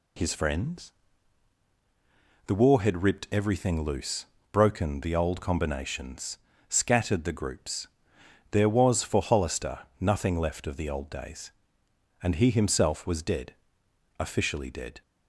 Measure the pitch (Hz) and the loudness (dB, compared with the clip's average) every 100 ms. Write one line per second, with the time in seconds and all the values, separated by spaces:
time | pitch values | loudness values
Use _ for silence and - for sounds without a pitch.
0 | _ - 85 - 78 76 131 175 - _ | _ -4 -4 0 0 0 -4 -8 -14 _
1 | _ _ _ _ _ _ _ _ _ _ | _ _ _ _ _ _ _ _ _ _
2 | _ _ _ _ - 98 127 135 104 87 | _ _ _ _ -4 4 6 6 4 2
3 | 98 90 - 104 104 95 98 80 76 67 | 0 0 -2 -2 0 -2 0 -2 -2 -6
4 | - - - _ _ 101 107 - 80 71 | -6 -10 -12 _ _ 4 4 4 -4 -2
5 | 82 82 87 90 - 85 82 69 67 - | -2 0 0 -2 -2 0 0 -4 -6 -10
6 | 65 67 - - _ _ _ - - 120 | -10 -12 -12 -14 _ _ _ -2 2 0
7 | - 92 80 78 67 64 - - - _ | 2 -2 -2 -6 -8 -8 -12 -12 -12 _
8 | _ _ - _ _ 107 107 113 127 117 | _ _ -20 _ _ 4 4 6 4 4
9 | - 104 - 113 85 - 69 67 - _ | 2 0 4 2 2 -4 -8 -10 -16 _
10 | 92 98 98 85 80 - 78 69 76 71 | 0 0 0 0 -2 -4 -10 -6 -6 -6
11 | 73 67 62 - - _ _ _ _ _ | -8 -12 -12 -14 -18 _ _ _ _ _
12 | _ _ 92 82 127 113 104 - 80 78 | _ _ -4 2 2 4 2 2 2 0
13 | - 82 80 78 62 _ _ _ _ _ | -4 -4 -2 -4 -4 _ _ _ _ _
14 | _ - 82 - - 76 65 64 62 - | _ -10 -4 -2 -4 -6 -10 -10 -12 -14
15 | _ _ | _ _